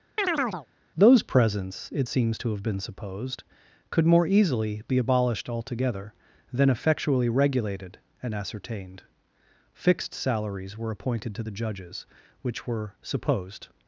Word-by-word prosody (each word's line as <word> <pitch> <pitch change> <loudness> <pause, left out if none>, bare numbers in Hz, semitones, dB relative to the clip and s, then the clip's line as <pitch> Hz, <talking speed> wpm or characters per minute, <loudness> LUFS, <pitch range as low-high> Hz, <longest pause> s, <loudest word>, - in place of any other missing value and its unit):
Those 230 +4 +9
presents, 105 -6 +1
it 135 -5 -1
seems 115 -3 0
to 115 - -2
have 105 -2 -4
been 100 -2 -2
supposed, 100 +4 -7 0.4
could 165 - +2
more 170 0 +6
easily 120 - +2
be 130 -1 +2
abolished 125 -2 +2
altogether, 115 -3 -3 0.4
than 135 +2 +4
effectually 130 -1 +2
regulated 115 -8 0 0.2
and 120 -4 -4
ascertained. 100 -2 -8 0.7
Fixed 180 0 +1
salaries 105 -5 -3
were 115 0 -4
appointed 115 0 -4
to 115 - -5
the 110 - -7
judges, 100 -4 -7 0.3
which 125 -2 -5
were 110 -4 -4
supposed 95 +2 -3
115 Hz, 125 wpm, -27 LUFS, 100-130 Hz, 0.7 s, Those